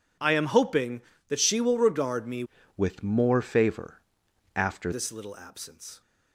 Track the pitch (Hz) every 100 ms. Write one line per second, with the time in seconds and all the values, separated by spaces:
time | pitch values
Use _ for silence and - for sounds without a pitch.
0 | _ _ 151 156 151 226 254 151 123 120
1 | _ _ _ 143 - 220 240 240 226 151
2 | 131 123 113 123 120 _ _ - 95 -
3 | 101 110 123 123 - 117 113 - - -
4 | _ _ _ _ _ - 95 - 90 120
5 | - 110 101 98 90 - - 80 - -
6 | _ _ _